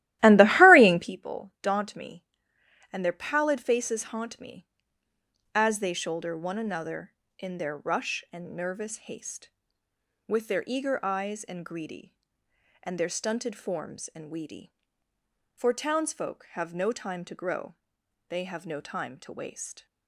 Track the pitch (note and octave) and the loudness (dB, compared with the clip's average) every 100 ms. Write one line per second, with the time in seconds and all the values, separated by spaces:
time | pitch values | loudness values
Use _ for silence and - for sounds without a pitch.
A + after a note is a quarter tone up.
0 | _ _ A3 G3+ G#3 - F#4+ E4+ G#3 E3+ | _ _ 8 10 10 10 12 12 10 6
1 | - F#3 - - G3 _ G3+ G3+ G#3 - | -2 -12 -10 -12 -12 _ -4 -2 -4 -12
2 | - - _ _ _ _ _ _ _ F#3+ | -16 -18 _ _ _ _ _ _ _ -4
3 | F3+ F3 - D4 D4+ C#4 - A#3+ - A3+ | -4 -4 -2 0 2 0 0 -2 0 -6
4 | - A3 A#3 - - F#3 _ _ _ _ | -6 -10 -10 -12 -18 -18 _ _ _ _
5 | _ _ _ _ _ G#3 A3 G#3 G3 E3+ | _ _ _ _ _ 0 0 0 -4 -4
6 | F3 E3 E3+ E3 F3 G#3 A3 F3 D#3+ D#3+ | -6 -6 -6 -8 -6 -6 -6 -6 -6 -10
7 | F#3 _ _ _ F#3+ F3+ D3+ D3 D#3 F#3+ | -12 _ _ _ -12 -6 -6 -6 -2 -2
8 | - - - F3 E3+ D#3+ F3+ F#3+ A3 - | -2 -10 -12 -16 -12 -8 -8 -8 -10 -12
9 | - A#2+ - - - _ _ _ _ _ | -14 -14 -14 -16 -20 _ _ _ _ _
10 | _ _ - G#3+ A3 F#3 - C4 C#4 C4+ | _ _ -4 -4 -2 -4 -2 -4 -4 -4
11 | G3 G3 G3+ G#3 - F3+ D#3+ E3 D#3 - | -2 -4 -6 -10 -12 -12 -10 -12 -12 -14
12 | - _ _ _ _ _ _ _ - F3+ | -18 _ _ _ _ _ _ _ -10 -4
13 | E3+ - A3 A#3 A#3+ G#3 - E3+ D3+ - | -4 -2 -4 -4 -6 -8 -6 -6 -8 -12
14 | - D#3+ D3+ D#3+ D#3 F#2 - _ _ _ | -14 -14 -12 -12 -12 -14 -20 _ _ _
15 | _ _ _ _ _ _ A#3+ A#3+ D4 D#4 | _ _ _ _ _ _ 0 0 -2 -2
16 | D#4 - D#3+ - - - E3+ E3+ G3+ A#3+ | -2 -6 -8 -10 -14 -8 -6 -2 -2 -2
17 | G3+ F3+ F3 F#3+ F3 D#3 - _ _ _ | -8 -8 -10 -8 -6 -6 -8 _ _ _
18 | _ _ _ F3+ F#3 E3+ F3 D3 - F#3 | _ _ _ -8 -8 -10 -8 -10 -8 -8
19 | B2+ C#3 - - C#3+ - - - _ _ | -8 -12 -16 -12 -12 -10 -14 -16 _ _